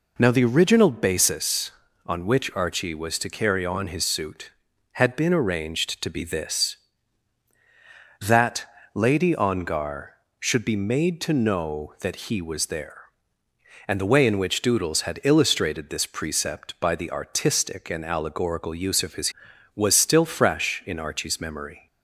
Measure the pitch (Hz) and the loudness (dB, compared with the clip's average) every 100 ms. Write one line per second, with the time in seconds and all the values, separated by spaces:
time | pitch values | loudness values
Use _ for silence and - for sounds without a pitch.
0 | _ - 123 123 120 131 185 226 202 117 | _ 4 6 6 4 4 6 6 6 4
1 | 98 92 - 78 - - - _ _ _ | -2 2 0 0 -4 -4 -6 _ _ _
2 | - 87 92 131 - 98 87 - 90 78 | -6 -4 0 0 0 -2 -2 -2 -6 -6
3 | 82 - 95 - 110 95 90 92 95 80 | -6 -6 -8 -2 0 0 -2 -4 -4 -4
4 | - - 78 - - _ _ _ _ - | -4 -4 -6 -10 -20 _ _ _ _ 2
5 | 127 - 165 175 104 85 80 82 - - | 2 2 0 2 2 -2 -4 -6 -6 -6
6 | - 82 85 82 - - - - _ _ | -8 -6 -4 -6 -4 -2 -4 -4 _ _
7 | _ _ _ _ _ _ _ _ - - | _ _ _ _ _ _ _ _ -20 -20
8 | - _ 98 117 120 - - - - - | -20 _ 4 4 4 -2 -12 -20 -10 0
9 | 113 151 180 - 98 92 85 78 73 71 | 2 4 2 2 0 0 -2 -4 -4 -8
10 | - _ _ _ - 127 107 104 101 131 | -12 _ _ _ -2 0 0 -2 0 0
11 | 175 170 - 147 110 92 80 76 76 _ | 0 -2 -2 2 2 0 -2 -6 -8 _
12 | 95 - - 110 82 76 - 82 71 - | -6 -6 -6 -4 -4 -6 -4 -6 -8 -16
13 | - _ _ _ _ _ _ - - 98 | -20 _ _ _ _ _ _ -16 -4 -2
14 | 98 139 123 101 90 - 127 117 85 80 | 4 4 4 2 0 0 0 0 0 -2
15 | - 76 139 156 143 - 85 76 73 76 | -4 -2 4 4 4 2 0 -4 -8 -6
16 | - - 80 - - 73 - - 85 85 | -6 -6 -4 -2 -4 -6 -14 -2 -2 0
17 | 85 71 - - 151 - - 92 - 85 | -4 -8 -6 0 0 0 -2 -6 -8 -8
18 | 80 82 78 - 90 85 85 82 95 92 | -2 -4 -4 -4 -4 -4 -6 -4 -2 0
19 | 87 - - - - - _ - 104 - | -2 -6 -6 -8 -20 -20 _ 0 2 4
20 | - 156 160 - 113 80 - - - 82 | 4 4 4 4 2 4 -4 -6 -8 -6
21 | 78 - 82 - 82 76 73 - _ _ | -6 -6 -6 -6 -6 -8 -12 -14 _ _